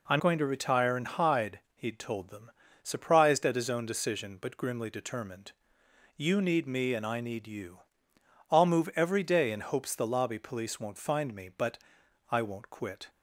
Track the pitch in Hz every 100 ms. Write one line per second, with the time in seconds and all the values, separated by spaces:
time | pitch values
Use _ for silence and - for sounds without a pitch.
0 | - 143 175 165 143 135 - 127 123 123
1 | 120 - 165 135 104 - _ _ 120 110
2 | - 104 90 104 113 _ _ _ - -
3 | - 165 151 139 139 123 120 120 113 113
4 | - 104 104 95 127 - 131 120 113 101
5 | - 127 101 92 101 _ _ _ _ _
6 | _ - 151 202 185 170 135 127 127 117
7 | 107 117 120 113 107 104 90 90 _ _
8 | _ _ _ _ _ 156 175 170 160 -
9 | 170 196 175 175 127 104 - 139 - -
10 | 113 127 127 110 - 120 113 - 107 101
11 | - 147 143 98 95 - 120 - _ _
12 | _ _ _ 120 110 98 - - 104 95
13 | - _